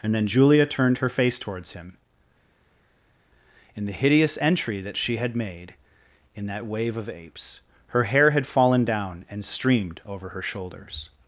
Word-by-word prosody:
And 110 +1 0
then 110 -1 0
Julia 140 +7 +6
turned 130 -3 +1
her 130 - -1
face 125 0 0
towards 95 -7 -10
him. 90 +1 -16 1.8
In 105 - -7
the 100 - -6
hideous 150 +5 +3
entry 145 - 0
that 100 +1 -9
she 120 -1 -1
had 120 0 -4
made 90 -6 -7 0.6
in 100 - -9
that 105 +3 -8
wave 115 +1 -4
of 115 -3 -8
apes 85 -2 -12 0.3
her 120 0 +1
hair 145 +4 +5
had 145 -3 0
fallen 125 -3 +4
down 100 -6 -4
and 100 0 -9
streamed 110 -10 0
over 100 -3 -11
her 95 0 -10
shoulders. 90 -4 -9
110 Hz, 165 wpm, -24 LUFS, 100-125 Hz, 1.8 s, Julia